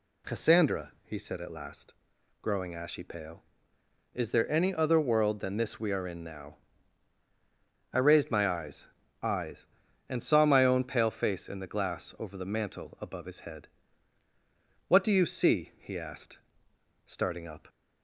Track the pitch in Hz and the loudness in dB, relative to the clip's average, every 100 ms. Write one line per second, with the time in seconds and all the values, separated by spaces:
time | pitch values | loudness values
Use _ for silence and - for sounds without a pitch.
0 | _ _ - 120 - 170 143 87 76 _ | _ _ -8 0 6 6 6 0 -6 _
1 | _ 104 - 90 85 80 71 - - _ | _ -8 -6 -8 -8 -8 -10 -12 -20 _
2 | _ _ _ _ 110 101 92 85 85 - | _ _ _ _ -2 -2 -2 -6 -8 -10
3 | - 85 78 85 _ _ _ _ _ _ | -10 -10 -12 -14 _ _ _ _ _ _
4 | _ - 113 117 - 156 185 180 156 160 | _ -6 0 2 2 2 0 0 2 2
5 | 143 113 107 104 98 104 113 - 110 98 | 4 4 2 0 -4 -2 -4 -2 -2 -2
6 | 92 85 82 78 73 76 _ _ _ _ | -4 -6 -10 -10 -14 -16 _ _ _ _
7 | _ _ _ _ _ _ _ _ _ 127 | _ _ _ _ _ _ _ _ _ 2
8 | 135 151 135 107 101 87 76 - - _ | 6 4 4 0 0 -2 -6 -14 -20 _
9 | _ _ 113 98 82 73 - _ _ _ | _ _ -2 -2 -4 -10 -20 _ _ _
10 | _ 123 - 151 151 135 131 127 127 127 | _ -6 2 4 6 6 6 2 0 0
11 | 113 - 113 95 - 98 95 104 95 85 | 0 0 -2 -2 -6 -8 -4 -2 -2 -4
12 | - - 104 95 92 110 104 - 78 - | -10 -10 -10 -6 -4 -4 -4 -8 -12 -12
13 | 95 90 - - - 78 - _ _ _ | -10 -8 -10 -12 -12 -12 -16 _ _ _
14 | _ _ _ _ _ _ _ _ _ 185 | _ _ _ _ _ _ _ _ _ 4
15 | 214 196 175 - 170 104 80 _ - 90 | 6 2 2 4 4 2 -2 _ -10 -8
16 | 80 80 - - _ _ _ _ _ _ | -8 -10 -16 -20 _ _ _ _ _ _
17 | - - 98 85 85 78 - _ _ _ | -18 -2 -2 -2 -8 -12 -16 _ _ _